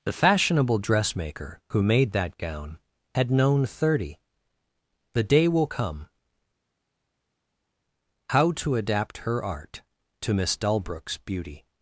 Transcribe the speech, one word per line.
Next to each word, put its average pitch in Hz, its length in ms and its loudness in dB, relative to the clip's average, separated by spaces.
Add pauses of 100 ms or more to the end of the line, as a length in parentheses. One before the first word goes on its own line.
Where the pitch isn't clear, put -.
The 107 100 -6
fashionable 156 640 4
dressmaker 98 880 -2
who 104 160 2
made 110 320 2
that 92 240 -2
gown 78 400 -8 (380)
had 127 140 0
known 135 360 4
thirty 127 520 -2 (960)
THE 117 80 2
DAY 156 260 4
WILL 160 200 0
COME. 80 420 -8 (2250)
how 156 200 4 (120)
to 143 120 -2
adapt 107 440 -2
her 117 220 -4
art - 420 -10 (400)
to 110 120 0
Miss 92 220 0
Dalbrook's 104 600 -4
beauty. 87 460 -8 (160)